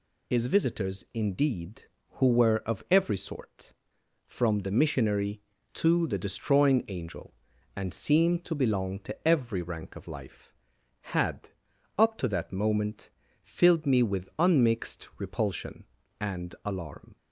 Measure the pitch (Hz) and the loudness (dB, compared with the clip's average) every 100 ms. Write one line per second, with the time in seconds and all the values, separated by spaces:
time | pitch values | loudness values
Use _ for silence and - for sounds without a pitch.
0 | _ _ _ 120 123 180 143 - 98 95 | _ _ _ -2 2 0 0 -2 -4 -4
1 | - 117 104 95 147 95 85 - - _ | -6 -2 -2 0 -2 0 -8 -12 -20 _
2 | _ - 131 120 117 110 - 110 - 196 | _ 0 2 6 4 2 -2 -6 2 2
3 | 190 101 - - - _ - _ _ _ | 2 -4 -4 -8 -12 _ -20 _ _ _
4 | _ _ _ - 117 104 95 104 147 - | _ _ _ 0 0 2 0 2 2 2
5 | 110 104 101 104 _ _ _ - 160 175 | 0 0 -2 -6 _ _ _ -2 2 2
6 | 160 98 98 - - 143 143 131 - 92 | 0 -2 -2 -6 2 4 4 2 0 -6
7 | 82 - - _ _ _ _ - 95 - | -6 -10 -14 _ _ _ _ -6 -6 -4
8 | - 151 170 170 - 151 120 101 95 98 | 2 2 4 0 -4 -2 0 0 -2 -6
9 | - - 160 165 120 95 85 82 78 87 | -8 -4 0 0 0 -6 -4 -6 -8 -12
10 | 82 73 67 - - _ _ _ _ _ | -8 -10 -10 -18 -20 _ _ _ _ _
11 | - 165 101 - - _ _ _ _ - | -6 -2 -2 -4 -16 _ _ _ _ 0
12 | 113 - 117 95 - 95 107 107 107 - | 0 2 -2 -2 -2 -2 0 0 -2 -6
13 | - _ _ _ _ - 175 170 147 127 | -20 _ _ _ _ 2 4 4 2 2
14 | 113 95 92 - 180 160 117 117 - - | 2 -2 -6 0 2 4 4 2 -4 -8
15 | - _ 95 - 104 92 - 95 - _ | -12 _ -6 -2 -2 -2 -8 -12 -20 _
16 | _ _ 104 90 87 - 104 95 80 - | _ _ -4 -4 -6 -6 -6 -4 -6 -10
17 | - - _ | -16 -20 _